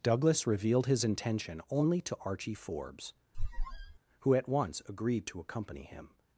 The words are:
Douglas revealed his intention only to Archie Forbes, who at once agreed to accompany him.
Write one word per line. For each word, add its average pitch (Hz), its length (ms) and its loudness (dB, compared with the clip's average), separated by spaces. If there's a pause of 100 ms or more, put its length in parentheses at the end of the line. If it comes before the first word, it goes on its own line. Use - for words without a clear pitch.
Douglas 135 440 4
revealed 113 400 4
his 127 160 2
intention 107 640 -2
only 156 320 2
to - 200 -6
Archie 95 340 -4
Forbes, 69 580 -8 (1080)
who 135 120 4
at 127 140 2
once 127 380 0
agreed 107 420 -2
to 87 140 -10
accompany 71 420 -8
him. - 280 -16 (260)